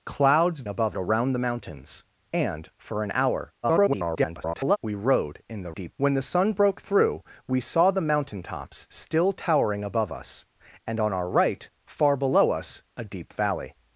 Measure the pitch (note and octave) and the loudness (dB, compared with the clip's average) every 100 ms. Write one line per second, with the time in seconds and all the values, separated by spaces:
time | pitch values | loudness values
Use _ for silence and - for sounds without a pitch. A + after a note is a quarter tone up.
0 | - - C3+ D3+ F3 D#3 A2+ G2+ A2 F#2+ | -12 2 4 6 2 -2 -6 0 0 0
1 | F#2 A2 B2+ B2+ B2 A#2+ - C#2+ C#2 - | 0 2 2 0 -2 -4 -8 -12 -12 -16
2 | _ _ _ F3 A#2+ D#2+ E2 _ - G#2+ | _ _ _ -2 -2 -4 -10 _ -6 -4
3 | G#2 - C3+ F2 D2+ _ A#2 E3+ G3+ A2 | -2 0 0 0 -4 _ 2 4 4 2
4 | E2+ E2 E2 E2+ E2 E2+ C#3 G3+ A2 G2+ | 0 0 -2 -2 -6 -2 0 0 0 -2
5 | A2+ B2 D2+ - - A2 F2 E2 F2 - | 2 2 0 -8 -10 -8 -8 -8 -10 0
6 | C#3 C3+ - F3 G3+ G#3 G3+ G3 - G3 | 2 2 0 0 0 2 2 2 0 4
7 | A2+ D2+ - - - C3 - D#3+ F#3 F#3 | 4 0 -10 -20 -2 -2 0 4 4 2
8 | D#3 D3+ C#3+ G2 F2 E2 C#2+ - - - | 0 0 -2 -8 -8 -10 -10 -14 -12 -12
9 | - D#3 F#3 F#3+ - D3+ A2+ G2+ G#2 A2+ | -2 2 2 0 0 2 2 0 -2 -2
10 | G2+ C2+ - - - _ - - - A2+ | -2 -6 -10 -14 -16 _ -20 -14 -6 0
11 | G#2+ F#2+ F2+ B2+ E3 F#2+ - _ _ - | 0 0 0 2 2 -2 -12 _ _ 0
12 | D3 C#3 C3+ E3+ D3 E2 - - _ - | 0 2 2 4 4 0 -4 -10 _ -12
13 | A2 F#2 E2 - G#2 F2 C2 - _ | -8 -8 -8 -2 -2 -2 -6 -12 _